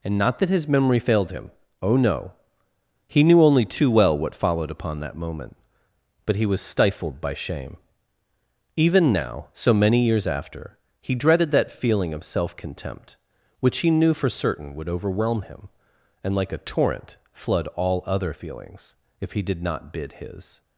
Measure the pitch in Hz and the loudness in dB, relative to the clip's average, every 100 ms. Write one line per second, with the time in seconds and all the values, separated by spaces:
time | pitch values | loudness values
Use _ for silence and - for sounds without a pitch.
0 | 98 101 104 127 175 190 151 139 135 120 | 0 0 0 0 0 0 2 2 4 2
1 | - 110 90 73 53 _ _ _ 95 131 | 4 2 0 -6 -12 _ _ _ 0 2
2 | 120 69 - _ _ _ _ _ _ _ | 2 0 -6 _ _ _ _ _ _ _
3 | _ 147 156 170 156 139 110 - 139 113 | _ 4 8 8 8 6 2 0 4 6
4 | 92 73 76 - 95 85 76 78 85 76 | 4 4 -2 -2 -2 0 -4 -6 -8 -6
5 | 73 78 82 80 57 - _ _ _ _ | -8 -8 -8 -8 -12 -16 _ _ _ _
6 | _ _ - 101 107 95 - - 107 - | _ _ -4 -2 0 0 -2 2 2 0
7 | 85 69 73 71 - 80 67 - _ _ | -8 -6 -8 -6 -8 -8 -8 -14 _ _
8 | _ _ _ _ _ _ _ - 165 185 | _ _ _ _ _ _ _ -2 2 4
9 | 160 90 62 60 - - - 107 107 123 | 4 2 -2 -10 -12 -2 2 4 4 4
10 | 120 110 92 71 - - - _ _ _ | 2 0 0 -4 -6 -14 -16 _ _ _
11 | - 127 147 170 165 139 - - 120 107 | -6 0 2 2 4 2 0 -2 0 0
12 | 87 78 - 98 87 - 80 71 78 55 | 0 -6 -6 -4 -4 -6 -12 -10 -12 -14
13 | - - _ _ _ _ 131 - 170 160 | -18 -20 _ _ _ _ 0 2 2 4
14 | 160 151 131 - 123 80 73 71 80 87 | 2 2 -2 0 -2 -4 -8 -8 -6 -4
15 | 98 92 110 117 90 - - _ _ _ | -2 -2 -2 -2 -6 -16 -20 _ _ _
16 | _ _ 98 98 95 78 - - 123 58 | _ _ -2 -2 -2 -6 -6 -2 0 -2
17 | - - _ - - 92 78 - 92 92 | -10 -20 _ -12 -2 -2 -2 -4 -2 -2
18 | - 95 90 76 80 62 50 - - _ | -2 -2 -4 -6 -12 -12 -14 -18 -20 _
19 | _ _ 90 110 90 85 87 76 76 80 | _ _ -6 -4 -4 -4 -4 -6 -8 -10
20 | 71 - - 82 - - _ | -10 -10 -14 -14 -16 -18 _